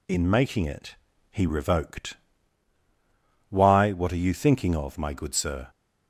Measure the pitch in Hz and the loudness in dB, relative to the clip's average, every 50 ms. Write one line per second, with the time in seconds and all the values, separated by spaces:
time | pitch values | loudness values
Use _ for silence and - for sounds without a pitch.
0 | _ - - 87 85 90 101 120 139 - - 110 85 73 69 - - - - _ | _ -4 -2 0 2 2 4 2 2 0 -2 -4 -4 -4 -6 -10 -14 -20 -20 _
1 | _ _ _ _ _ _ _ - 92 82 76 76 73 - 90 82 76 - - - | _ _ _ _ _ _ _ -2 -2 0 0 -2 0 0 0 0 0 -6 -14 -14
2 | - - - _ _ _ _ _ _ _ _ _ _ _ _ _ _ _ _ _ | -14 -16 -18 _ _ _ _ _ _ _ _ _ _ _ _ _ _ _ _ _
3 | _ _ _ _ _ _ _ _ _ _ 101 95 95 98 98 98 101 104 98 85 | _ _ _ _ _ _ _ _ _ _ 2 4 6 6 8 6 4 2 0 -2
4 | 90 85 90 85 87 92 87 - - 147 135 - - 90 85 78 71 67 - - | -4 -2 -2 0 0 -2 -2 2 2 2 2 4 2 -2 -2 -2 -4 -8 -8 -8
5 | 76 73 73 - 78 73 - - - 80 71 65 65 - _ _ _ _ _ _ | -8 -8 -6 -8 -10 -6 -6 -4 -4 -4 -8 -8 -12 -16 _ _ _ _ _ _
6 | _ | _